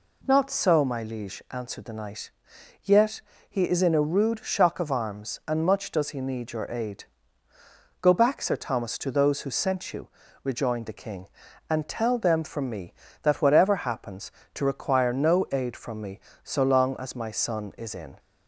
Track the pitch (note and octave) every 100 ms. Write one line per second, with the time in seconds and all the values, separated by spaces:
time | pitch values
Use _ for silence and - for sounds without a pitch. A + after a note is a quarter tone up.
0 | _ _ - C4+ C4+ - F#3+ D#3+ C3+ A#2+
1 | A2 A2+ G2 - - B2+ B2 - G#2+ A2
2 | G#2 G#2+ - _ _ - - _ - G3+
3 | G#3+ - _ _ _ - F#3 F3 F3+ D#3
4 | D3+ F3+ A3 A3+ - - F3 - D3 C3
5 | A2 G#2 G#2+ - - D#3 E3 G3 - D#3+
6 | C#3+ C#3 C3 B2+ A#2+ A2+ - A#2+ G#2+ G2
7 | - _ _ _ _ _ - - _ _
8 | F3+ F3 A#3 - - C#3+ - B2+ A#2 -
9 | C#3 C3 C#3+ C#3+ C3+ - F#3+ F#3+ - -
10 | - _ - _ C#3 A#2+ C3 A#2+ A2+ -
11 | A#2 F#2+ F#2 _ - - _ D#3 D3+ -
12 | A3+ B3 F3+ D#3+ D#3 - C3+ G#2+ F2 _
13 | - - D3+ D3 C#3+ D3+ F#3+ F#3+ C3 A2+
14 | - G2 - _ _ - C#3 C3+ - C3
15 | B2 C3 D3+ F3+ - C3+ B2 - - A2
16 | G#2 G2 - - - - C3+ C3 C3 C3
17 | C3 B2 A2+ A2 - A2 G#2 - A2+ F2+
18 | D2 C2+ _ _